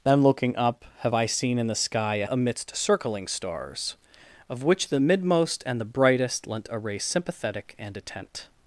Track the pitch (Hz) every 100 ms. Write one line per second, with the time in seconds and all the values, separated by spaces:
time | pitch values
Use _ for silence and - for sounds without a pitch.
0 | 135 143 135 135 123 117 120 123 - -
1 | 120 113 117 - 127 120 113 107 - 117
2 | 107 107 101 127 123 117 - - - 202
3 | 123 104 90 - 92 80 67 - - -
4 | _ - - - - 123 139 185 - 139
5 | 143 190 180 170 165 - 127 120 110 131
6 | 131 127 127 - 135 110 - 117 107 101
7 | - 180 180 - 113 101 - - 104 98
8 | - 98 107 - - _